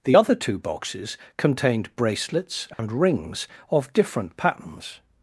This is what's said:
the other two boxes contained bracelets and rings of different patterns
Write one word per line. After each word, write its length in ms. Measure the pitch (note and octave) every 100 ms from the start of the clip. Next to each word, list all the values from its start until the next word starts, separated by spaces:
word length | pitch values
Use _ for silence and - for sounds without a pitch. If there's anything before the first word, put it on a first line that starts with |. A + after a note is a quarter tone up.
the 140 | -
other 220 | E3 A3+ B3+
two 220 | - F#2+
boxes 580 | - D#2+ - F#2+ G#2 - - -
contained 580 | D3+ C3 C3 A2+ G2 -
bracelets 720 | A2+ G2+ - D#3+ F#3 - -
and 220 | - A2+
rings 560 | A#2 F#3 D#3+ B2 - - - -
of 240 | D#3 C3
different 440 | - G3+ - F#2 -
patterns 640 | F3 - E2+ E2 - - _ _